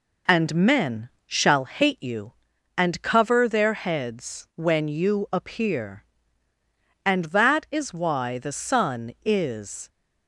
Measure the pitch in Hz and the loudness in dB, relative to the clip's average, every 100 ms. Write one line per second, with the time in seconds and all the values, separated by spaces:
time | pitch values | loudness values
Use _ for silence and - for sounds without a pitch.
0 | _ _ - 175 160 165 202 285 147 110 | _ _ 2 2 2 2 4 2 0 -6
1 | 120 _ _ - 180 143 131 - 294 - | -10 _ _ 2 4 4 2 0 0 0
2 | 127 113 101 _ _ _ _ - 180 170 | -8 -8 -8 _ _ _ _ 0 0 0
3 | - 226 220 240 240 214 214 208 190 160 | 2 2 4 2 2 2 0 0 -4 -2
4 | 120 117 - - - - 165 160 151 151 | -4 -8 -14 -14 -16 -4 0 2 0 0
5 | 190 208 202 180 - - 220 147 104 98 | 0 0 -2 -4 -6 -4 -2 -2 -6 -12
6 | _ _ _ _ _ _ _ _ _ _ | _ _ _ _ _ _ _ _ _ _
7 | 196 185 165 190 240 302 - 302 269 165 | 0 0 0 2 4 2 -2 -6 -6 -4
8 | 170 139 123 127 147 - - 254 175 120 | -2 0 -2 -6 -8 -8 -2 0 0 -2
9 | 117 - 220 208 156 110 101 - - _ | -8 -8 -2 0 0 -4 -10 -14 -18 _
10 | _ _ | _ _